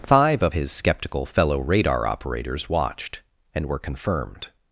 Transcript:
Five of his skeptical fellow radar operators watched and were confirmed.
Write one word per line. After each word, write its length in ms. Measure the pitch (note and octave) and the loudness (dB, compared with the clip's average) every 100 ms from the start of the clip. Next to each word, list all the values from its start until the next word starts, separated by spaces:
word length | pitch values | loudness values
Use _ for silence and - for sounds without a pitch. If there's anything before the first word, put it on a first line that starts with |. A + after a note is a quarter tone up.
Five 380 | - C#3 D3+ D3 | 6 4 6 2
of 140 | E2+ | 2
his 180 | D#2+ C#2 | 0 0
skeptical 540 | - - - - C#2 | 2 2 0 -2 -6
fellow 340 | C2+ - D#2 C#2 | 0 2 2 2
radar 480 | C2+ G2+ D#2+ B1+ A1+ | 2 2 2 0 -2
operators 640 | A1 - A#1+ A#1 C2 - | -4 -6 -6 -4 -6 -2
watched 500 | E2 C2+ - - - _ _ _ | 0 0 -4 -12 -14 _ _ _
and 120 | D#2 D2 | -6 -4
were 140 | C#2+ | -4
confirmed. 680 | - C2+ - E2 G#1 - - _ _ | -6 -4 -2 -2 -4 -10 -16 _ _